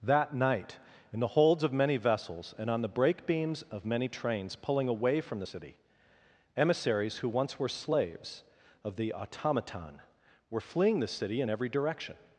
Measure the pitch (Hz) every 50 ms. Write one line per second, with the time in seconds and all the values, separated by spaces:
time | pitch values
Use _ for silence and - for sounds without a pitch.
0 | 104 104 139 147 147 143 147 127 131 135 127 98 87 - - - - - - -
1 | - _ - 110 120 120 - 151 151 160 175 160 151 139 131 135 139 147 143 120
2 | 104 117 110 107 - - 85 85 85 - - - 107 117 113 117 117 104 - 123
3 | 127 156 175 - - - 165 160 160 160 160 147 - - 110 104 - 110 117 120
4 | 127 127 - - - 120 113 104 95 92 - - - - 139 139 131 127 117 107
5 | 120 123 143 156 151 - 123 104 95 - - 90 80 - - _ _ _ _ _
6 | _ _ _ _ _ _ _ _ _ _ _ 127 147 170 170 - - 131 110 104
7 | 104 107 - - - 120 107 127 139 135 - - 139 123 - - - - 151 147
8 | 101 85 82 - - - - - - _ _ _ _ - _ _ - 107 95 101
9 | 113 110 107 90 104 - - - - 151 147 120 - - - 92 82 76 71 -
10 | - _ _ _ _ _ _ _ _ _ 113 110 - - - 165 190 214 226 170
11 | 117 101 - - 110 98 110 127 135 110 110 104 123 120 113 143 143 156 160 -
12 | - - 85 - - _ _